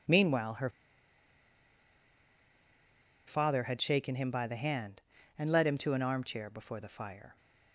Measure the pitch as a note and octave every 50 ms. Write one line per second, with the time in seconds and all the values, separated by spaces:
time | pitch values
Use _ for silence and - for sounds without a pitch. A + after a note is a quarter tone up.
0 | _ - D#3+ G3 G3+ E3+ C3+ A#2+ A2 A2 A2+ - C3+ B2 - _ _ _ _ _
1 | _ _ _ _ _ _ _ _ _ _ _ _ _ _ _ _ _ _ _ _
2 | _ _ _ _ _ _ _ _ _ _ _ _ _ _ _ _ _ _ _ _
3 | _ _ _ _ _ - - D3+ D3+ D3+ C#3 B2+ A#2 B2+ B2+ A#2+ - - D3 C#3+
4 | - - C3 C3 C3+ B2+ A#2+ B2+ A#2+ A2 A#2 G#2+ B2+ D3+ D3 B2+ A2 G2+ G2 -
5 | _ _ _ - - - _ - D3+ D#3 D#3+ E3 D#3+ D3+ C#3+ C3+ - D3+ C3+ C3
6 | C3 B2+ C3+ C3 B2+ - - A2+ G#2+ G#2 G#2+ A2 - - A#2 G#2+ G#2+ G#2 - -
7 | A2 G2+ F#2+ G2 - - - _ _ _ _ _ _ _